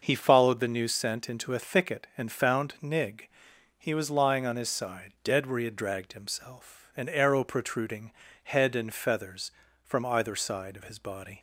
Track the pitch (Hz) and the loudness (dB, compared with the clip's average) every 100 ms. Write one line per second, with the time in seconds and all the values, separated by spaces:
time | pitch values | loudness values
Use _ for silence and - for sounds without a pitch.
0 | - 135 - 131 127 120 123 117 117 - | 0 0 8 8 8 4 0 0 -2 -2
1 | 117 113 - 117 - 123 - 190 180 - | -2 -4 -6 -8 -4 -6 2 0 2 -8
2 | - - 113 - 131 131 143 - 147 160 | -10 -8 -8 2 2 2 -2 -8 -4 -2
3 | 110 104 - _ - - _ _ - 156 | -2 -8 -20 _ -20 -20 _ _ -2 -2
4 | 147 147 139 135 127 120 117 - 98 92 | 0 4 4 4 0 -2 -4 -4 -6 -10
5 | 95 _ - 139 135 127 117 107 101 95 | -18 _ 2 2 2 -4 -4 -4 -4 -4
6 | 92 107 104 - 127 127 - - - - | -6 -14 -10 -10 -10 -20 -20 -20 -14 -8
7 | 147 156 139 139 120 131 - - 110 107 | -4 4 4 4 2 -4 -2 -4 -4 -8
8 | 110 _ - - - 143 131 120 110 - | -12 _ -20 -20 0 2 2 0 -4 -4
9 | - 110 95 92 - _ _ _ _ 127 | 0 0 -2 -12 -14 _ _ _ _ -2
10 | 123 117 113 98 - 98 95 101 - 107 | 2 0 0 -4 -4 -6 -8 -14 -16 -12
11 | 104 95 95 101 | -10 -10 -12 -16